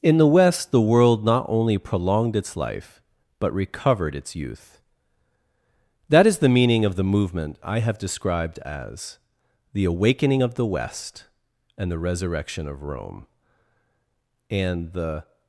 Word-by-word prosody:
In 160 -1 +5
the 155 -1 +7
West 175 +2 +5
the 125 - +5
world 115 0 +5
not 115 +3 +2
only 110 -1 +1
prolonged 100 +5 -1
its 105 - -4
life - - -8 0.4
but - - -2
recovered 95 - -1
its 70 - -11
youth. - - -13 1.3
That 165 +7 +8
is 205 -8 +3
the 140 - +5
meaning 120 -3 +4
of 100 -3 -2
the 95 - -2
movement 95 -6 -2
I 110 +3 -4
have 110 -2 -2
described 85 -4 -4
as 70 -2 -12 0.5
the 100 -1 -1
awakening 130 - +2
of 125 -1 -1
the 125 -2 -2
West 95 -4 -7 0.5
and 90 -2 -6
the 85 - -5
resurrection 85 -3 -5
of 70 0 -13
Rome. 75 -3 -12 1.2
And 90 -3 -4
the 80 -3 -7
100 Hz, 145 wpm, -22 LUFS, 85-120 Hz, 1.3 s, That